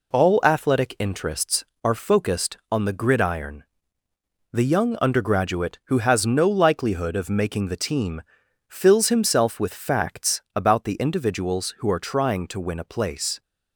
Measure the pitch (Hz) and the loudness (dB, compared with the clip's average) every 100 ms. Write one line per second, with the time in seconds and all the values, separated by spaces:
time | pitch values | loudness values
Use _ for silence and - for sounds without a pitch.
0 | _ 123 170 208 151 156 - 131 127 - | _ 4 4 4 2 2 2 0 0 -4
1 | 101 92 82 78 - - - _ 117 113 | -6 -4 -6 -6 -4 -6 -6 _ -2 -2
2 | - 202 - 87 - - _ 110 101 95 | 2 2 2 -2 -4 -10 _ -2 -2 0
3 | 113 131 90 85 71 73 _ _ _ _ | 2 2 2 -2 -8 -14 _ _ _ _
4 | _ _ _ _ _ 113 127 170 240 226 | _ _ _ _ _ -2 2 2 0 0
5 | 131 123 104 98 95 90 85 - _ 127 | 0 2 2 0 0 -2 -4 -8 _ 0
6 | 110 120 113 131 180 202 160 156 120 87 | 2 2 2 2 2 4 2 2 -2 -2
7 | 85 98 92 101 107 104 95 90 - 147 | -2 -4 -2 -2 0 -2 -4 -4 -4 -2
8 | 95 80 - _ _ _ _ - 185 214 | -2 -6 -14 _ _ _ _ 2 6 6
9 | 220 233 208 131 117 - 104 - - 127 | 4 0 2 2 0 0 -6 -6 -2 -2
10 | 87 - - - _ - 98 113 - 98 | -2 -4 -4 -4 _ 0 2 2 0 -4
11 | 135 175 117 92 90 92 - - 110 87 | -2 -2 -4 -2 -4 -4 -4 -4 -2 -2
12 | - 139 135 98 87 98 87 85 80 - | -2 -2 0 -2 -6 -6 -6 -8 -8 -6
13 | 98 69 - - _ _ _ | -6 -4 -8 -8 _ _ _